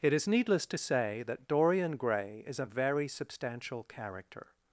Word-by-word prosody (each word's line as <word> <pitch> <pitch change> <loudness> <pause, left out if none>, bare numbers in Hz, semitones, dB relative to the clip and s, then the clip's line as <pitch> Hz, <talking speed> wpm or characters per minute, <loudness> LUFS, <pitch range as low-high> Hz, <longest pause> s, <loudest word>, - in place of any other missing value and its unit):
It 145 -1 +5
is 150 +6 +3
needless 210 -5 +4
to - - -3
say 115 -2 0
that 130 - -6
Dorian 160 +1 +4
Gray 105 -3 -2
is 140 -1 -5
a - - -1
very 135 +5 0
substantial 120 -3 -7
character. 95 -4 -11
130 Hz, 165 wpm, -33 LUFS, 115-150 Hz, -, It